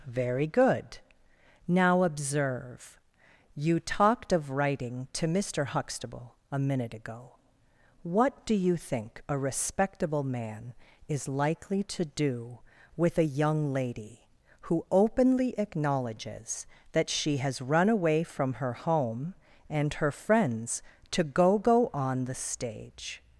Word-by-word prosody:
"Very 125 +3 -1
good. 255 +11 +3 0.7
Now 180 0 +5
observe! 140 -6 -3 0.5
You 165 +3 +1
talked 210 +3 +2
of 155 -6 +1
writing 130 -2 -2
to 165 - -1
Mister 180 -3 0
Huxtable 120 0 -6 0.2
a 140 - -3
minute 135 -4 -2
ago. 115 +3 -14 0.7
What 235 +10 +1
do 220 - +3
you 180 -3 +2
think 120 -8 -7
a 145 - -1
respectable 150 - -1
man 120 -2 -7 0.4
is 145 -4 -3
likely 155 +8 -1
to 195 -2 -4
do 125 -6 -4 0.4
with 170 +1 +1
a 170 - +5
young 150 0 0
lady 120 -4 -6 0.3
who 165 -2 -1
openly 255 +5 +4
acknowledges 130 - -3 0.3
that 160 0 +2
she 150 -3 +1
has 130 -1 -3
run 160 +9 +4
away 165 -8 +3
from 140 -5 -3
her 125 0 -4
home 145 +2 -1 0.4
and 150 -1 0
her 150 -3 0
friends 125 - +1 0.3
to 180 - +2
go 180 +7 +5
go 235 +2 +5
on 130 -2 -1
the 130 - -6
stage? - - -7
145 Hz, 125 wpm, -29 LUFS, 125-180 Hz, 0.7 s, Now